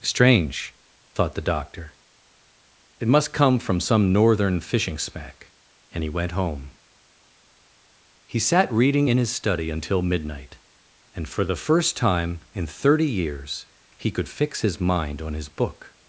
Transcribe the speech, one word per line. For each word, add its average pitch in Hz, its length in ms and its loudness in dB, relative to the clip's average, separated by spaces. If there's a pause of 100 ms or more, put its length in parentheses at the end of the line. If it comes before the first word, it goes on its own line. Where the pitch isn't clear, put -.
"Strange," 110 720 2 (380)
thought 82 220 -2
the 82 60 -8
Doctor, 80 520 -6 (1040)
"it 113 80 -2
must 147 260 2
come 131 260 4
from 92 200 0
some 104 320 4
Northern 101 480 4
fishing 90 380 -4
smack," - 540 -12 (400)
and 82 120 -4
he 78 60 -4
went 87 220 -4
home. 78 400 -4 (1500)
He - 140 -4
sat 180 340 2
reading 135 360 2
in 120 100 2
his 120 120 0
study 82 400 -2
until 82 320 -2
midnight, 76 560 -4 (560)
and 80 140 -8
for - 160 -4
the 87 120 0
first 156 420 0
time 87 420 0 (140)
in 87 120 -4
thirty 151 420 0
years 76 580 -4 (320)
he 107 140 -2
could - 180 -4
fix - 320 -4
his 90 180 -2
mind 80 420 0
on 78 120 -6
his 78 160 -6
book. - 460 -6 (120)